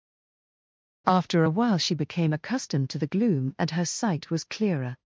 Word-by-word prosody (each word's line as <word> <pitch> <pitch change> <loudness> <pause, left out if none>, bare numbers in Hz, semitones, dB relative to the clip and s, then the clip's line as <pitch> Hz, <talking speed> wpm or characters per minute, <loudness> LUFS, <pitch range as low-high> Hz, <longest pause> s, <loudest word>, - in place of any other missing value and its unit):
After 180 -2 +4
a 160 - +5
while 220 +2 +2
she 170 +4 +2
became 155 +1 -1
accustomed 155 - -2
to - - -5
the 155 0 -2
gloom 155 - 0
and 170 -2 -1
her 175 +1 -1
sight 170 -3 -2
was 165 -2 -1
clearer. 145 - -2
165 Hz, 165 wpm, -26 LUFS, 150-185 Hz, -, a